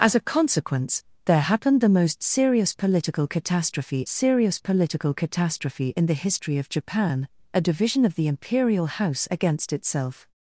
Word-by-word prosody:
As 225 0 +6
a - - +6
consequence 155 - 0 0.2
there 165 -4 +5
happened 225 - +3
the 225 - +6
most 175 -5 +3
serious 250 -7 +3
political 160 -6 0
catastrophe 155 -5 -2
serious 245 -8 +2
political 165 -6 0
catastrophe 150 -5 -3
in 170 -1 +2
the 165 - +1
history 155 -3 -2
of 140 - -5
Japan, 155 -4 -2 0.3
a 185 - +4
division 225 - +2
of 185 -8 +1
the 160 -2 0
imperial 205 - 0
house 155 -4 -2
against 165 -3 -1
itself. 135 -3 -4
170 Hz, 150 wpm, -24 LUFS, 150-210 Hz, 0.3 s, As